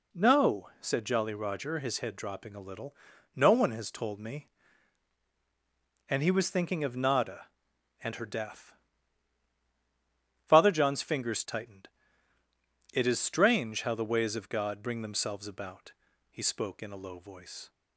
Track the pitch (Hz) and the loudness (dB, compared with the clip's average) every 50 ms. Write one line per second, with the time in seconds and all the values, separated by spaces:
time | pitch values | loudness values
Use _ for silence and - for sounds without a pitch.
0 | _ _ _ 175 185 240 277 294 254 156 107 98 - - - _ - - - 120 | _ _ _ 2 6 6 6 6 6 4 2 0 -8 -16 -20 _ -4 -2 -2 -2
1 | 107 - 123 113 110 110 107 104 107 101 98 95 - 143 165 156 135 120 104 - | 0 0 0 2 2 0 -4 -4 -4 -4 -4 -4 -6 -6 -6 -4 -4 -4 -4 -4
2 | - 113 98 - - 101 98 - - 110 101 101 95 95 95 92 120 143 _ - | -6 -6 -6 -6 -8 -8 -8 -8 -10 -12 -12 -12 -12 -10 -10 -10 -10 -12 _ -18
3 | - - - - _ _ _ - 131 165 226 254 240 139 113 113 107 - - - | -20 -20 -20 -20 _ _ _ 6 6 6 8 8 4 2 0 -4 -8 -8 -6 -6
4 | 120 107 104 101 107 113 131 151 - _ _ _ _ _ _ _ _ _ _ _ | -6 -6 -4 -6 -8 -10 -10 -10 -14 _ _ _ _ _ _ _ _ _ _ _
5 | _ _ _ _ _ _ _ _ _ _ _ _ _ _ _ _ _ _ _ _ | _ _ _ _ _ _ _ _ _ _ _ _ _ _ _ _ _ _ _ _
6 | _ - 143 139 143 175 185 190 180 - - 185 175 - 185 160 151 131 120 127 | _ -4 -2 2 2 2 2 2 0 0 0 -2 -2 0 -2 -2 -2 -2 -2 0
7 | 131 135 139 131 113 - 92 - - _ _ _ _ _ _ _ _ _ _ _ | 2 2 2 2 2 0 -6 -16 -18 _ _ _ _ _ _ _ _ _ _ _
8 | - 117 113 - 117 104 - 113 110 104 - - - - _ _ _ _ _ _ | -8 -8 -6 -6 -10 -6 -6 -6 -6 -6 -10 -20 -20 -20 _ _ _ _ _ _
9 | _ _ _ _ _ _ _ _ _ _ _ _ _ _ _ _ _ _ _ _ | _ _ _ _ _ _ _ _ _ _ _ _ _ _ _ _ _ _ _ _
10 | _ _ _ _ _ _ _ _ _ _ 156 160 175 208 175 156 147 139 143 - | _ _ _ _ _ _ _ _ _ _ 8 10 10 8 4 4 2 2 2 -2
11 | - - 160 135 120 117 110 - - - - 110 113 - 98 95 - - _ _ | -4 -4 -4 -2 -2 -4 -4 -4 -6 -6 -6 -8 -8 -10 -18 -20 -20 -20 _ _
12 | _ _ _ _ _ _ _ _ _ _ _ _ _ _ _ _ _ - - 135 | _ _ _ _ _ _ _ _ _ _ _ _ _ _ _ _ _ -4 0 2
13 | 117 123 120 - - - - 160 185 233 247 185 123 110 110 - - 127 117 107 | 2 2 2 0 -2 -4 2 4 4 4 4 2 -2 -4 -6 -4 -4 -4 -2 -2
14 | 113 107 117 113 113 107 101 117 101 _ - 110 104 104 104 104 104 120 120 117 | -2 0 2 0 2 0 -2 -6 -6 _ -4 -2 -2 -2 -6 -6 -6 -6 -6 -6
15 | 110 107 104 - - 113 104 98 101 104 95 - 101 92 92 - _ - - _ | -8 -6 -6 -4 -4 -4 -6 -8 -10 -12 -10 -10 -10 -10 -12 -16 _ -20 -20 _
16 | _ _ _ _ _ _ _ - 107 - - - 110 98 90 - 110 101 101 95 | _ _ _ _ _ _ _ -6 -6 -6 -4 -4 -6 -6 -6 -10 -12 -12 -10 -10
17 | 95 95 90 90 87 101 95 90 90 - - - - - _ _ _ _ _ | -10 -10 -12 -12 -14 -16 -16 -16 -16 -16 -16 -16 -18 -20 _ _ _ _ _